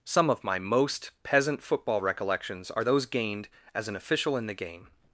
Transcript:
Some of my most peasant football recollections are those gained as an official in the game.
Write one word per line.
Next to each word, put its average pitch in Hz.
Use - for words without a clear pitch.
Some 165
of 113
my 95
most 117
peasant 139
football -
recollections 95
are 113
those 131
gained 107
as 107
an 98
official 147
in 117
the 104
game. 87